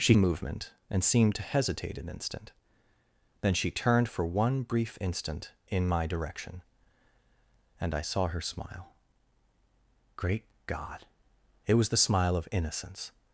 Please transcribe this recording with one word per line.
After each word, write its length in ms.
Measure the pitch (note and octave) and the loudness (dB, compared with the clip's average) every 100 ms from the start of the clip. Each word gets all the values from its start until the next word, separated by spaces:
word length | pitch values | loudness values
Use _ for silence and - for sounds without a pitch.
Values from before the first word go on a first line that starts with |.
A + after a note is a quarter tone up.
She 140 | - | 6
movement 580 | G#2+ F#2 D#2+ C#2 - - _ _ | 6 6 0 -4 -8 -10 _ _
and 140 | F#2+ | 0
seemed 320 | - A#2+ A2 - | 2 6 4 4
to 60 | |
hesitate 560 | G2+ C#3 C3+ E2+ F2 - | -2 0 0 -4 -6 -8
an 100 | E2+ | -8
instant, 440 | - - - G#2 _ _ _ _ _ _ _ _ _ | -10 -10 -10 -14 _ _ _ _ _ _ _ _ _
then 100 | G2+ | 0
she 180 | F2+ F#2 | 2 -2
turned 380 | - B2 A#2+ A#2+ | 0 4 4 2
for 160 | - | -2
one 380 | E2+ F#2 A#2 C3+ | -2 0 0 0
brief 340 | B2 A#2 A2+ - | -2 -2 -2 -4
instant 500 | F#2 F2 - D2+ - _ _ | -4 -4 -6 -8 -10 _ _
in 180 | F#2+ F2+ | 0 2
my 200 | E2+ E2 | 0 0
direction, 560 | E2 D#2+ - - F2 _ _ _ _ _ _ _ _ _ _ _ _ | -4 -4 -8 -12 -14 _ _ _ _ _ _ _ _ _ _ _ _
and 160 | F2 | -4
I 60 | D#2 | -2
saw 280 | D#2 G2 F2+ | -4 -2 -2
her 120 | E2+ | -2
smile. 540 | - - - - - _ _ _ _ _ _ _ _ _ _ _ _ - | -6 -10 -10 -12 -18 _ _ _ _ _ _ _ _ _ _ _ _ -4
Great 300 | F2+ G#2+ _ _ - | 0 0 _ _ -8
God! 380 | E2 D#2 - - _ _ _ _ _ - | -8 -8 -14 -18 _ _ _ _ _ 4
it 80 | |
was 160 | A2+ A2 | 4 4
the 80 | A#2 | 2
smile 400 | - G2 F2+ F2+ | 2 4 4 2
of 100 | D#2 | 0
innocence. 600 | F#2 D#2+ - - F#2+ - _ _ | -2 -2 -4 -10 -14 -16 _ _